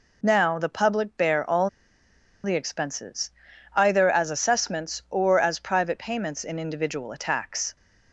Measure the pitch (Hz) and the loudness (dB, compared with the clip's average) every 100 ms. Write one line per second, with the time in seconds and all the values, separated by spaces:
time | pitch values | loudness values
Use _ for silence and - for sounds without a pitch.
0 | _ _ 208 214 170 165 160 - 214 214 | _ _ 2 4 4 0 -4 2 2 2
1 | 214 - 165 156 - 170 196 _ _ _ | -4 0 2 2 2 0 0 _ _ _
2 | _ _ _ _ 202 170 - - 147 - | _ _ _ _ -2 -2 -2 -6 -6 -6
3 | 101 - - _ - - - - 202 196 | -12 -10 -10 _ -20 -20 -4 2 4 6
4 | 185 - 160 151 - 233 - 160 160 - | 4 2 0 -2 0 0 0 -6 -6 -12
5 | _ 190 190 185 170 165 - 185 175 - | _ 0 4 4 4 -2 -2 0 0 -4
6 | - 233 175 147 - 165 160 151 156 156 | -4 -4 -4 -6 -8 -6 -6 -4 -4 -4
7 | 120 123 - 135 - - - - _ _ | -8 -8 -2 -2 -4 -8 -8 -10 _ _
8 | _ | _